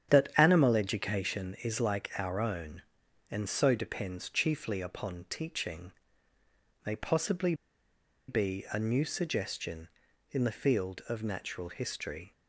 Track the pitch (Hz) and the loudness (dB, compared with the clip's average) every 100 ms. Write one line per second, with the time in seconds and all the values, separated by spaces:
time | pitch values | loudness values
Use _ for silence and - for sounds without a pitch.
0 | _ 143 - - 160 180 131 113 101 104 | _ 6 6 6 8 8 8 6 2 -2
1 | - 104 95 104 92 95 117 107 113 101 | -2 -2 -2 -4 -6 -6 -4 0 0 0
2 | - - 95 95 113 87 80 90 _ _ | -4 -4 -2 0 -2 -2 -6 -12 _ _
3 | _ _ _ 107 104 - 143 120 110 - | _ _ _ -6 -4 2 4 4 -2 -6
4 | 95 92 - - 156 151 - 98 90 - | -6 -6 -4 -2 0 -2 -2 -4 -4 -6
5 | 101 90 92 - 160 - - 82 92 _ | -6 -6 -10 -8 -6 -6 -6 -8 -14 _
6 | _ _ _ _ _ _ _ _ - 107 | _ _ _ _ _ _ _ _ -6 -6
7 | - 160 - 180 180 165 _ _ _ _ | 0 0 2 0 0 0 _ _ _ _
8 | _ _ - 117 98 95 - 107 110 123 | _ _ -2 0 0 -2 -4 -2 0 0
9 | 151 - 170 107 92 - - 82 82 _ | 0 -2 -2 -2 -2 -6 -8 -8 -12 _
10 | _ _ _ 139 120 - 143 113 92 95 | _ _ _ -4 -4 0 0 0 -2 -8
11 | - 113 110 98 - - 87 - 123 - | -6 -4 -4 -4 -6 -8 -10 -6 -8 -6
12 | - 76 92 _ | -8 -10 -14 _